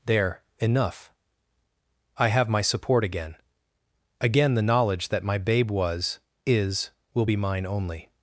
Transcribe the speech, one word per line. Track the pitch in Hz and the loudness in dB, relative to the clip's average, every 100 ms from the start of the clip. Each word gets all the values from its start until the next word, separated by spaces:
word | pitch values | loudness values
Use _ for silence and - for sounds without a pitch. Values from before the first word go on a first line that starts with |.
There, | - 110 92 - _ _ | 0 0 0 -4 _ _
enough! | 113 127 98 - - _ _ _ _ _ _ _ _ _ _ - | 0 0 -2 -6 -20 _ _ _ _ _ _ _ _ _ _ 0
I | 117 | 2
have | 123 113 | 2 2
my | 107 | 0
support | 98 113 - 123 | 0 -4 0 0
again, | 104 92 90 85 _ _ _ _ _ _ _ _ | 0 -4 -8 -14 _ _ _ _ _ _ _ _
Again | 123 135 143 | 0 2 2
the | 120 | 2
knowledge | 107 120 113 92 - | 2 2 2 -2 -4
that | 101 | -4
my | 98 101 | -2 -2
babe | 92 117 113 | 2 2 2
was, | 101 90 87 90 - _ _ | 0 -2 -2 -6 -8 _ _
is, | - 117 98 95 - _ _ | 0 0 0 -4 -8 _ _
Will | 120 | -2
be | 110 101 | 0 0
mine | 98 95 | -2 -4
only. | 95 101 90 82 - _ | -4 -4 -4 -8 -14 _